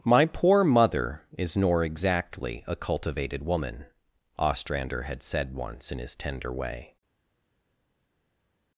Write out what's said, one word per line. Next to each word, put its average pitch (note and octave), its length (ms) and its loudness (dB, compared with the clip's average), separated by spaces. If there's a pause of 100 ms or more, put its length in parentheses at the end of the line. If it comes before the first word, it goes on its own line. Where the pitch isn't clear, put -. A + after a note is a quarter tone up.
My B2 220 6
poor F#3+ 380 4
mother F#2+ 580 4 (160)
is F2 180 -2
nor F2 280 4
exactly E2 800 -2
a F2 100 -4
cultivated C#2+ 680 -4
woman," C#2 420 -4 (540)
Ostrander C#2 640 -2
had B1+ 200 -8
said C2+ 320 -2
once A1+ 380 -6
in C2 60 -6
his A#1+ 180 -8
tender B1+ 380 -8
way.) A#1+ 420 -8 (1800)